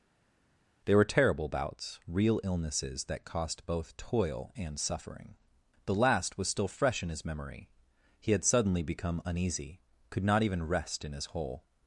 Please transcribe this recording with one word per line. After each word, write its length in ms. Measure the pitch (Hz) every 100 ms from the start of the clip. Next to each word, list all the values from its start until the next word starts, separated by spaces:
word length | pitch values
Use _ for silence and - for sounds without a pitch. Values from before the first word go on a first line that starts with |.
| _ _ _ _ _ _ _ _
They 100 | -
were 100 | 101
terrible 420 | 104 - 123 76 76
bouts, 520 | 69 76 - - - -
real 340 | 87 107 110
illnesses 600 | 95 90 80 - 67 65
that 200 | - 78
cost 400 | - 85 82 -
both 300 | - 85 80
toil 560 | - - 117 85 62 -
and 240 | - 82 73
suffering. 560 | - 85 - - - - _ _ _ _
The 100 | -
last 420 | 101 127 104 - -
was 120 | 92
still 180 | - 98
fresh 360 | - 135 -
in 60 | 87
his 140 | 80
memory. 460 | 80 76 69 - - _ _ _ _ _
He 120 | -
had 100 | 101
suddenly 400 | - 123 101 87
become 380 | 78 82 87 85
uneasy, 560 | 90 85 90 - 71 87 _ _ _
could 140 | -
not 200 | 98 107
even 200 | 110 90
rest 420 | 80 87 82 -
in 80 | 76
his 140 | 71 -
hole. 360 | 85 71 64 _ _